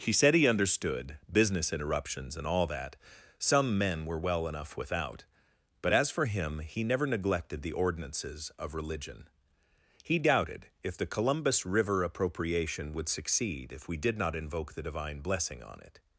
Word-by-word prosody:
He 110 - +1
said 145 +6 +8
he 165 -4 +8
understood, 95 - +1
business 100 -6 +4
interruptions 75 -4 -3
and 75 - -6
all 90 +2 +3
that, - - -6 0.4
some 135 -7 +4
men 90 -6 0
were 85 0 -3
well 85 0 -1
enough 75 -1 -8
without, - - -4 0.6
but - - +3
as 145 - +6
for 155 - +1
him 90 - -3
he 110 +9 -4
never 130 +4 +2
neglected 100 - -1
the - - -5
ordinances 85 -3 -3
of - - -8
religion. 80 -2 -7 0.7
He 165 +2 +2
doubted 160 -1 +2
if - - -5
the - - -4
Columbus 135 +1 +2
River 100 -1 +2
appropriation 85 -4 -2
would 80 0 -3
succeed 65 -2 0
if - - -13
we 85 - -3
did 115 +9 +1
not 85 -6 -1
invoke 80 0 -6
the - - -8
Divine 75 -2 -6
Blessing 85 -6 -2
on - - -16
it." - - -23
85 Hz, 165 wpm, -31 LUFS, 80-110 Hz, 0.7 s, said